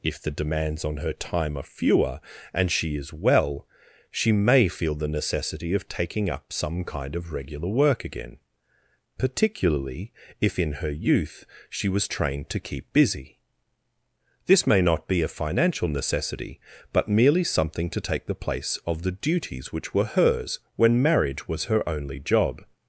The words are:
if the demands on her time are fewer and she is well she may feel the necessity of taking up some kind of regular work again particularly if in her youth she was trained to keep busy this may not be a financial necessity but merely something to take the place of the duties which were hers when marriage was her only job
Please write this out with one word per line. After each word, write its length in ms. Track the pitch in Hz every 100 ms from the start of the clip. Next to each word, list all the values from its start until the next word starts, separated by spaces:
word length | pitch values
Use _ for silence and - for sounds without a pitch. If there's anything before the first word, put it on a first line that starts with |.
if 180 | 78 -
the 100 | 76
demands 520 | 73 76 78 78 78
on 140 | 76 73
her 160 | 80
time 420 | - - 87 78 71
are 200 | - -
fewer 420 | - 196 67 65 - - -
and 180 | - 92
she 240 | - 82
is 180 | 73 71
well 520 | 80 104 139 73 71 - _ _ _ _
she 220 | - 113
may 360 | 107 101 131 92
feel 280 | - 80
the 120 | 76 76
necessity 680 | 76 - 73 - 73 85
of 140 | 95 -
taking 420 | - 90 107 98
up 220 | 67 _
some 320 | - 78 87
kind 320 | 87 76 69
of 160 | 82 85
regular 380 | 73 65 73 85
work 340 | 117 147 123
again 340 | - 60 58 57 _ _ _ _ _ _ _ -
particularly 920 | 131 - 214 - 87 73 67 67 104 _ - -
if 200 | 104 -
in 140 | 80
her 180 | 71 76
youth 540 | 73 120 131 76 - - - -
she 180 | - 101
was 200 | 95
trained 440 | - - 73 71 71
to 100 | 98
keep 320 | - 69 -
busy 460 | 147 151 - - _ _ _ _ _ _ _ _ _ _ _ -
this 180 | -
may 160 | - 101
not 260 | 87 78 -
be 140 | 92
a 60 | 78
financial 600 | - 78 95 175 - 85
necessity 720 | 71 - 76 - - 55 62 - - -
but 160 | 95 -
merely 360 | 104 127 175
something 460 | 170 - 78 - 85
to 100 | 107
take 240 | - 80
the 80 | -
place 460 | 95 - 65 - - -
of 160 | 80
the 80 | 90
duties 600 | 95 147 175 - 65 71
which 220 | 80 -
were 120 | 98
hers 540 | 110 - 143 64 64 - _
when 280 | - 117 120
marriage 440 | 139 143 73 67 -
was 180 | 82
her 220 | - 110 -
only 320 | 78 69 69
job 440 | 69 110 80 - - _